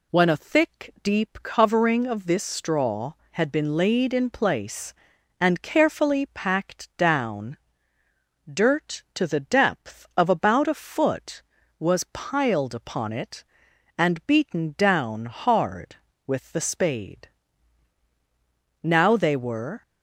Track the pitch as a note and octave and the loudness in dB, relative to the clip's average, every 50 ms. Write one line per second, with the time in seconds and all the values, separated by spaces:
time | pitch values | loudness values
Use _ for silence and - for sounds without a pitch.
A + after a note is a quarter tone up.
0 | _ _ - F3 F3 F3 D#3 - - - - D4 E4 _ _ _ - - _ _ | _ _ 2 4 4 4 2 0 -4 0 2 2 2 _ _ _ -20 -20 _ _
1 | _ G3+ G#3 G#3+ A3 _ _ - _ - - - A3 G#3 A#3 A3+ A3+ A3+ A3+ A#3 | _ -2 0 0 -2 _ _ -18 _ -4 4 4 4 4 4 2 2 2 2 0
2 | B3 B3+ A#3+ G#3+ F#3 E3+ E3+ G3+ - - - - - - D#3+ D3+ C3+ A#2 G#2 G#2 | -2 -2 -4 -6 -2 -2 -2 -2 -2 -6 -10 -8 -4 -2 0 0 0 0 -2 -4
3 | A2+ - - _ _ _ _ - E3 D3 C3 D#3 D3+ D3 D3+ D#3+ F3+ G#3 A3+ B3 | -6 -8 -10 _ _ _ _ -4 -4 0 0 -2 -2 0 0 0 2 2 2 2
4 | B3+ B3+ B3+ B3 B3+ A#3+ - - A3 F#3+ D#3 A2+ G2+ G#2 - - - - _ _ | 0 0 0 -2 -2 -4 -4 -2 0 0 0 -2 -4 -8 -12 -12 -14 -16 _ _
5 | _ _ _ _ _ _ _ _ F3+ F3+ F3+ - - - - D#4+ D#4 D#4 - - | _ _ _ _ _ _ _ _ 2 2 2 0 -4 0 2 4 4 4 2 0
6 | D4+ C#4+ C#4+ C#4 C#4 _ _ - - F#3+ F#3 G3 - - - _ - _ _ - | 0 0 0 -2 -2 _ _ -6 -4 -2 -2 -2 -4 -8 -18 _ -20 _ _ 0
7 | F3 E3+ D#3+ C#3 A#2+ A2+ G#2+ G#2 G#2 A#2 D3 _ _ _ _ _ _ _ _ _ | 2 2 2 2 0 -4 -6 -8 -10 -10 -12 _ _ _ _ _ _ _ _ _
8 | _ _ _ _ _ _ _ _ _ D#3+ C#3+ D#3+ G#3 B3+ C#4+ D4+ _ - - - | _ _ _ _ _ _ _ _ _ -12 -2 2 2 2 2 0 _ -12 -16 -16
9 | _ _ _ - F#3+ D#3 E3 D3 C#3 _ - C4+ B3+ C#3+ - _ _ - - - | _ _ _ -4 -2 -2 -2 -4 -2 _ 2 4 4 2 0 _ _ -20 -20 -20
10 | - _ _ - F3 F3 F#3 E3 - G#3 A3+ C4+ D4 D#4 D4 - - - - - | -20 _ _ 2 2 2 2 2 2 2 2 2 0 0 -4 -6 -10 -10 -2 0
11 | D#4 A3+ - - _ - - - _ _ _ _ _ _ _ _ D#3 E3 F3+ F3+ | 0 0 0 -2 _ -16 -20 -20 _ _ _ _ _ _ _ _ 0 0 0 0
12 | - _ _ - - - - C#4+ C#4 B3 G3 D3+ C3+ A#2+ A#2+ A#2 _ - - C3+ | -2 _ _ -14 -12 -6 -4 -2 0 0 0 0 -2 -4 -8 -12 _ -8 -6 -6
13 | A2+ G#2+ A2 B2 E3 _ - - _ _ _ _ _ _ _ _ _ _ _ - | -4 -4 -6 -8 -8 _ -14 -20 _ _ _ _ _ _ _ _ _ _ _ 0
14 | E3 F3 F3 E3 _ - D4 D#4 D4 _ - E3+ E3 D#3 D3 - G3+ G3+ F#3+ D#3+ | 0 0 0 -2 _ 2 2 2 2 _ -4 -4 -4 -4 -2 0 2 2 2 2
15 | C3 A2+ A2 A2 A2+ A#2 A2+ - - B3 A#3 G3 C#3+ F#2+ F#2+ F#2 - _ - _ | 0 -4 -6 -6 -8 -10 -12 -4 0 2 2 2 2 -2 -6 -12 -14 _ -20 _
16 | _ _ _ _ _ - C3+ B2+ _ - _ E3 - - - _ F#3+ D#3+ C3+ A2+ | _ _ _ _ _ -6 -6 -6 _ -6 _ -4 -4 -4 -2 _ -2 -2 -2 -4
17 | G2 F#2 F2+ - - _ _ _ _ _ _ _ _ _ _ _ _ _ _ _ | -8 -12 -16 -20 -20 _ _ _ _ _ _ _ _ _ _ _ _ _ _ _
18 | _ _ _ _ _ _ _ _ _ _ _ _ _ _ _ _ - D#3+ E3+ E3 | _ _ _ _ _ _ _ _ _ _ _ _ _ _ _ _ -2 2 4 4
19 | E3+ G3+ A3+ G#3+ F3 D#3 C#3+ C3 A#2+ A#2+ A#2 A2 A2+ C#3 G3+ A#3+ _ _ _ _ | 6 4 4 4 4 2 0 0 -2 -4 -6 -6 -6 -8 -10 -12 _ _ _ _